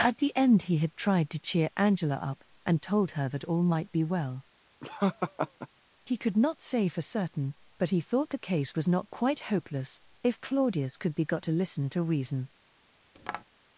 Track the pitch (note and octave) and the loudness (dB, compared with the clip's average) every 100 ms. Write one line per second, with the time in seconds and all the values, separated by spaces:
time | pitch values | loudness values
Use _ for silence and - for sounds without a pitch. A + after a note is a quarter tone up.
0 | B3 A#3+ C#4+ - C4+ G#3 - D#3+ D#3+ - | 0 2 0 4 6 6 4 0 0 -2
1 | G#3 F#3+ D#3 D#3 - F3 D#3 - G#3 F#3+ | 0 2 0 -4 -2 0 0 2 2 2
2 | D3+ C#3 C#3+ C3+ - - - E3 - G#3 | 0 -2 -4 -8 -14 -8 0 0 2 0
3 | F#3 D3 C3+ C#3 - E3 F3 D#3+ - D#3+ | 0 -2 -4 -4 -2 0 2 0 0 -2
4 | D#3+ F3+ C3+ C3 - _ _ _ - - | 0 -2 -2 -6 -12 _ _ _ -16 0
5 | G3 - F3+ - - _ - _ _ _ | 0 0 -6 -2 -4 _ -16 _ _ _
6 | - B3 A#3 G3 C#4+ D#4+ - B3 F#3+ - | -6 -2 2 2 2 0 -2 0 0 0
7 | - A3+ F3+ - C#3 - - _ F3+ F#3 | -2 -2 -2 -2 -4 -6 -20 _ 0 2
8 | - B3 D4+ - - F3 C#3 - D#3 F3+ | 2 -2 0 -6 -2 -2 0 0 2 2
9 | - - B3 D4 - G3 - C#3 C3+ - | -2 -2 -2 0 -2 -2 -2 -6 -6 -8
10 | - - B3 - - C4+ C4 F3 C3+ - | -12 -2 -2 -2 -2 0 2 0 -2 -2
11 | E3+ D3 D#3 D#3 E3 D#3+ F#3 - C#3 F3+ | -2 -2 -2 -2 0 0 0 -2 -2 -2
12 | E3 D#3 C3 C3 C3 _ _ _ _ _ | 0 0 0 -4 -6 _ _ _ _ _
13 | _ - - - - _ _ | _ -12 -8 -8 -10 _ _